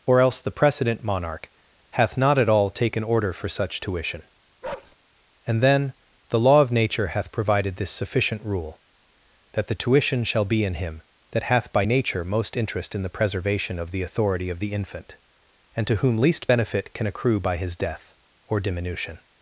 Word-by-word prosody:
Or 125 0 +6
else 130 0 +4
the - - -4
precedent 135 -6 +2
Monarch, 90 -6 -5 0.4
hath - - +1
not 135 +2 +4
at 120 -4 +4
all 105 -2 +5
taken 110 +1 -1
order 110 -4 0
for - - -7
such - - -2
Tuition; - - -5 1.2
And 115 -1 0
then 140 0 +4 0.4
the 115 - +2
Law 140 +5 +8
of 125 -4 -1
Nature 110 -5 +1
hath - - -4
provided 100 -3 0
this 95 -3 -2
sufficient 110 -1 +1
rule, 85 -7 -6 0.7
That - - -2
the - - -2
Tuition 130 -1 +2
shall 110 -1 +1
be 110 +1 +1
in 95 -3 -2
him, 80 -3 -8 0.3
that - - -1
hath 125 -2 +1
by 100 - +3
Nature 110 -5 +1
most 110 +6 -2
interest 105 -5 -3
in 100 - -4
the 95 - -5
preservation 100 -2 -1
of 85 0 -7
the 95 -1 -3
Authority 90 -1 -1
of 85 -1 -7
the 105 0 -5
Infant, 100 -3 -8 0.6
and 115 -2 -2
to 115 - +2
whom 125 -3 +2
least 155 +8 +3
benefit 115 -5 +1
can 110 - -3
accrue 110 +1 0
by 90 -2 -2
his 90 -1 -5
death, - - -7 0.3
or 110 - 0
diminution. 90 -3 -5
105 Hz, 180 wpm, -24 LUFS, 95-120 Hz, 1.2 s, Law